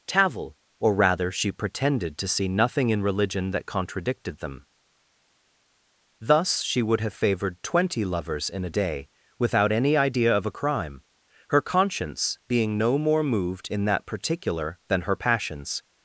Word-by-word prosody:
Tavel, 195 -1 +1 0.2
or 110 - +3
rather 95 -3 +3
she 100 +2 0
pretended 105 - -2
to 95 - -3
see 95 +1 +3
nothing 115 +7 +2
in 110 -2 +1
religion 100 -1 -1
that - - -3
contradicted 95 - -5
them; 70 -4 -10 1.5
thus 150 +9 +4
she 125 - +1
would 110 0 +1
have 110 -2 -3
favored 95 -3 -1
twenty 175 - +1
lovers 85 -4 -3
in 95 -1 -6
a 90 - -5
day, 80 -6 -3 0.3
without 105 +1 +3
any 135 +7 +3
idea 125 -6 +3
of 100 - 0
a - - -2
crime, 85 - -4 0.5
her 145 0 +6
conscience 180 - 0
being 110 -3 +1
no 120 +5 +2
more 155 +1 +2
moved 95 -9 -2
in 100 -1 -2
that 105 - +1
particular 95 - -3
than 95 -2 +1
her 100 -1 0
passions. 95 - -1
105 Hz, 155 wpm, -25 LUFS, 90-125 Hz, 1.5 s, her